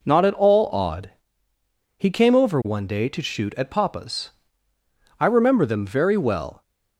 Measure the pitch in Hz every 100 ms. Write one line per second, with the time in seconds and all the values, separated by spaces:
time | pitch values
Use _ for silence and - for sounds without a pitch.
0 | - 156 196 196 202 202 - 98 90 78
1 | - _ _ _ _ _ _ _ _ _
2 | 196 185 233 254 262 151 107 104 101 104
3 | 123 - - - 104 - 135 208 196 87
4 | - - - _ _ _ _ _ _ _
5 | _ _ 165 233 240 262 123 107 101 131
6 | 180 214 131 90 - - _ _ _